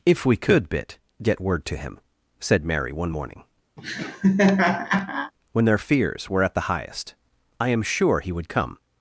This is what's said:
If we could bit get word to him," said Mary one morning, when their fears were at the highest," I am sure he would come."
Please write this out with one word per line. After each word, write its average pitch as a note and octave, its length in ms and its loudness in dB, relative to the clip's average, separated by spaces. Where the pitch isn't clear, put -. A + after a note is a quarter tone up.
If F3 200 4
we B2+ 100 6
could A2+ 320 2
bit - 300 -6
get G#2 180 0
word F#2 280 -2
to D2+ 100 -6
him," B1+ 220 -12
said F2 260 2
Mary D2+ 260 -2
one E2 200 -4
morning, D2 340 -8
when A2+ 100 4
their G#2+ 140 4
fears - 520 -2
were F#2+ 140 2
at F#2 100 0
the F2 140 -4
highest," - 460 -6
I B2 80 0
am A#2 120 0
sure B2 380 0
he F2+ 140 -6
would E2+ 160 -6
come." E2 280 -4